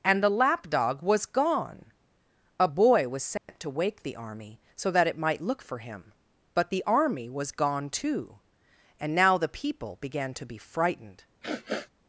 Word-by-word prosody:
And 195 +1 +5
the 205 - +7
lapdog 255 - +2
was 210 +3 +3
gone! 290 +6 -1 0.7
A 185 - +6
boy 210 - +5
was 135 +2 -5
sent 205 - -7
to 155 - -7
wake 175 +9 -3
the 140 - -7
army, 110 -1 -13 0.2
so 195 - -2
that 175 -2 +5
it 165 - -2
might 155 -1 0
look 260 +1 -4
for 125 - -9
him. 110 -6 -14 0.4
But 175 +1 +1
the 190 -1 -1
army 215 - +2
was 140 +2 -5
gone 145 -1 -1
too! 220 - -4 0.6
And 150 +1 -4
now 185 +1 +7
the 160 -3 -1
people 290 - -7
began 135 -2 -6
to - - -10
be 115 -3 -13
frightened. 120 - -3
160 Hz, 170 wpm, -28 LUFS, 135-205 Hz, 0.7 s, the